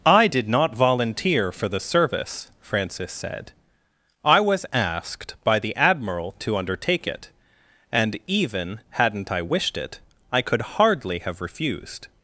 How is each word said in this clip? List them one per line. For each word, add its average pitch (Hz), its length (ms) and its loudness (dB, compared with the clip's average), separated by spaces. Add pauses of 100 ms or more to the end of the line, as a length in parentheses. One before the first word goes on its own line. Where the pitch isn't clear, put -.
"I 208 220 8
did 127 220 0
not 131 280 2
volunteer 123 760 2
for - 160 -4
the 95 120 -2
service," - 800 -2
Francis 95 520 -4
said. - 400 -10 (720)
"I 156 160 6
was 202 320 2
asked 87 720 -4
by 110 160 4
the 110 160 -4
admiral 104 640 0
to 110 160 -2
undertake 95 500 -2
it, - 240 -8 (600)
and 110 260 0 (100)
even 107 540 -2 (100)
hadn't 107 400 0
I 90 100 0
wished 143 340 -2
it, - 240 -8 (320)
I 127 100 2
could 117 200 0
hardly 127 580 0
have 90 220 -6
refused. - 680 -8 (160)